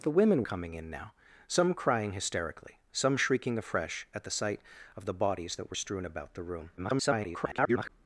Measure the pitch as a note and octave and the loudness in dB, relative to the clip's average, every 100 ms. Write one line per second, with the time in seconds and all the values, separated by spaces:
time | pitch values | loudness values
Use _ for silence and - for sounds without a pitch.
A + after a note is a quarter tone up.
0 | D#3 D#3 A3 E3 G2+ F2+ E2+ E2 D#2+ D2+ | 4 6 6 6 4 -2 -4 -8 -10 -10
1 | A2 _ _ - - - F3+ F3 - A#2 | -12 _ _ -20 0 4 4 2 2 2
2 | G#2 G#2 - F#2 E2 - - - _ - | 0 -4 -4 -2 -4 -8 -20 -20 _ 0
3 | C3+ C3+ - C3 C3 A#2 - F#2+ E2 - | 2 2 2 2 2 -4 -2 -2 -2 -8
4 | - G#2 - - G#2+ G#2 - - - - | -10 -12 -6 -4 -2 -4 -10 -20 -18 -8
5 | G2+ F#2 G2+ F2+ E2+ - F2+ - - G2 | -6 0 0 0 -4 -8 -6 -6 -4 -4
6 | F2 D#2+ D2 - F2 E2+ E2 - A#2+ C3+ | -4 -8 -10 -10 -8 -8 -8 -8 -2 2
7 | C#3 A2+ G2 E2+ - - C#3 - - _ | 4 2 0 -4 -4 0 2 2 0 _